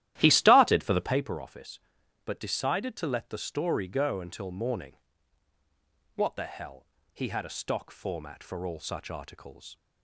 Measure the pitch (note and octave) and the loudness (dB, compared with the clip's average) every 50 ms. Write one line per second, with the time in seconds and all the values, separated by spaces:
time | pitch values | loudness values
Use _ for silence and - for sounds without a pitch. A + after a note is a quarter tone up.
0 | _ _ _ - - D3+ - - - G#3 A#3+ C4+ A#3+ - G2 E2 - - F#2+ F2+ | _ _ _ 4 6 6 6 8 8 10 10 10 10 8 4 2 4 2 2 2
1 | - - B2+ C#3+ C#3 - F2+ D2+ C2 - - - - - - - _ _ _ _ | 2 0 -2 -2 -2 -4 -8 -8 -8 -12 -14 -16 -16 -16 -18 -18 _ _ _ _
2 | _ _ _ _ _ - G#2 - - G2 - - - C3 D#3 G3 G#3+ B3+ A3 - | _ _ _ _ _ -8 -6 -6 -6 -6 -4 -2 0 0 0 0 -4 -6 -6 -4
3 | - D3 B2 A#2 - _ - G#2 - - _ C#3+ E3 F3+ D#3 A#2 F#2+ F2+ G2 C3 | -2 -2 -2 -2 -4 _ -8 -8 -8 -6 _ -2 0 0 0 0 -2 -2 0 0
4 | C#3+ C#3+ A2 F#2+ F2+ F2+ - - G2+ F#2 F2+ F#2+ A2+ B2+ B2 F#2+ D2+ C2 - _ | 0 0 0 -4 -6 -8 -8 -8 -8 -6 -4 -2 -2 -2 -2 -2 -6 -10 -16 _
5 | _ _ _ _ _ _ _ _ _ _ _ _ _ _ _ _ _ _ _ _ | _ _ _ _ _ _ _ _ _ _ _ _ _ _ _ _ _ _ _ _
6 | _ _ _ - G#3 - _ - E2+ D#2+ - - F2 C#2+ C2+ C2 _ _ _ _ | _ _ _ -2 -2 0 _ -6 -8 -8 -8 -10 -12 -12 -12 -18 _ _ _ _
7 | _ _ _ - C3+ A2 G2+ A2 F#2 D#2+ - - - - B2+ G#2 - - - - | _ _ _ -6 -4 -2 -2 -4 -6 -6 -10 -10 -4 -4 -4 -4 -4 -10 -20 -8
8 | - G2+ F2+ E2 D2+ C#2+ - - - - F#2+ F2 F2+ F2+ E2 D2+ - - G2+ E2 | -6 -4 -4 -4 -8 -10 -14 -16 -10 -10 -8 -6 -4 -6 -6 -6 -8 -8 -8 -8
9 | - - E2+ D2+ D2 - - - - C#2+ C2 - - - - _ _ _ _ _ | -8 -8 -10 -10 -10 -12 -18 -16 -16 -16 -16 -16 -18 -20 -20 _ _ _ _ _